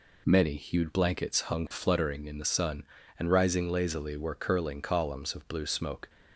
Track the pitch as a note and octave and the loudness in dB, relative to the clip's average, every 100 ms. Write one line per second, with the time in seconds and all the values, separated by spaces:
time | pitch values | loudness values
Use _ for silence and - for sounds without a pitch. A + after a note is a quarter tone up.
0 | _ - - F#2+ D#2+ C#2+ - F2 E2 F#2 | _ -4 4 6 6 0 -2 0 0 2
1 | F2 F2+ D#2 - - E2 D#2+ - - F2 | 0 0 -2 -2 -2 -4 -4 -2 2 2
2 | D2+ C#2+ D2 D2+ D2+ - E2+ D2+ - - | 2 -2 -8 -6 -4 -2 -2 -4 -12 -20
3 | - - E2+ F#2 F#2 F2+ F2 F2+ F2+ D#2 | -20 -4 4 4 4 2 0 0 0 -2
4 | D2+ D2 D#2 D2+ - F#2 D#2 C#2+ - F2 | -4 -4 -4 -4 0 0 0 -6 -2 0
5 | D#2 C#2 D2 - - E2 D2+ - D#2 C#2+ | 0 -4 -8 -10 -6 -6 -4 -4 -4 -6
6 | - _ _ | -12 _ _